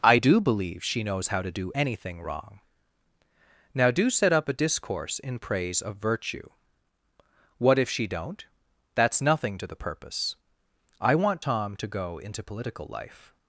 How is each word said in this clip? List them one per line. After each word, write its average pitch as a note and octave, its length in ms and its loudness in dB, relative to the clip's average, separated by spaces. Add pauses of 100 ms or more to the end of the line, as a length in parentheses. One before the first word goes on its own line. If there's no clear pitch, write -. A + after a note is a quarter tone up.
"I A#2 140 10
do D3 240 6
believe G2 440 0
she A2 200 -4
knows F#2+ 240 -2
how F#2+ 140 -2
to F#2 100 -4
do F#2 220 -4
anything A2 480 -4
wrong." D#2+ 380 -8 (1120)
"Now B2+ 180 4
do G3 200 2
set F#3 220 4
up D#3 160 2
a C#3 40 -2
discourse G#2+ 680 -4
in B2+ 200 -8
praise F2+ 420 -2
of G2+ 160 -8
virtue! - 520 -4 (1080)
What C3 220 6
if B2+ 100 2
she A2 180 -2
don't? F2+ 380 -8 (500)
That's A#2 260 2
nothing C3+ 380 0
to F#2+ 80 -8
the D#2+ 80 -12
purpose. - 600 -8 (680)
I C3 140 4
want F3+ 280 0
Tom G#2+ 360 -2
to A2+ 100 -6
go F2+ 320 -6
into G#2 240 -10
political A2 440 -10
life." - 480 -14 (140)